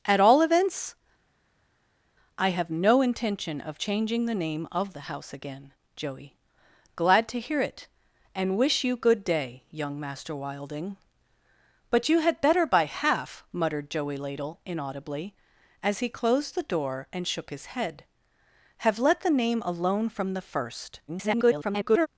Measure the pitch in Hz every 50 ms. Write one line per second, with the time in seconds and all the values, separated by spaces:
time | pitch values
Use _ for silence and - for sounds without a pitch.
0 | _ - 202 190 196 214 254 302 330 311 330 349 381 381 - - - - - _
1 | _ _ _ _ _ _ _ _ _ _ _ _ _ _ _ _ _ _ _ _
2 | _ _ _ _ _ _ _ - 185 190 175 180 170 165 160 160 180 208 240 269
3 | 269 247 233 - 240 214 202 - - 170 151 143 - 156 151 - - - 202 214
4 | 220 214 226 233 233 233 226 196 165 160 156 151 165 - - 175 202 202 185 151
5 | - - 156 143 - - - 139 - 143 135 139 139 139 _ _ _ _ _ -
6 | - 143 131 135 139 139 _ _ _ _ _ _ _ _ _ _ _ _ _ -
7 | 165 180 185 214 226 - - 240 220 - 302 294 226 - - - - _ _ _
8 | _ _ _ _ _ _ _ 190 190 190 190 208 254 302 - - - 247 254 240
9 | - 233 233 208 190 - 165 156 135 123 120 135 _ _ - 156 147 143 143 143
10 | 151 139 139 - - - 156 139 139 139 139 143 143 139 147 151 165 202 196 _
11 | _ _ _ _ _ _ _ _ _ _ _ _ _ _ _ _ _ _ - 240
12 | 240 - 320 339 302 330 - - - 285 339 359 339 254 196 175 156 143 - -
13 | - 302 247 160 131 - - - _ _ - 175 170 156 151 147 147 143 - 156
14 | 147 143 143 139 143 139 139 139 143 151 170 _ _ 190 175 160 143 135 127 139
15 | 139 151 143 147 170 202 _ _ _ _ _ _ _ _ _ _ - 202 202 -
16 | 254 233 - - - 233 247 285 285 - - 370 - - 185 160 143 135 131 131
17 | 135 _ - 180 180 - - 175 151 - 143 139 - - - 254 226 165 147 147
18 | - _ _ _ _ _ _ _ _ _ _ _ _ _ _ _ - 226 202 220
19 | 247 285 359 - - 359 302 254 233 233 233 233 - - 175 170 175 180 196 208
20 | 226 220 - - 190 190 190 190 - - - 151 120 117 - - - - - -
21 | _ - 165 185 190 208 214 233 240 240 233 147 - 214 202 208 196 - 220 339
22 | 330 - _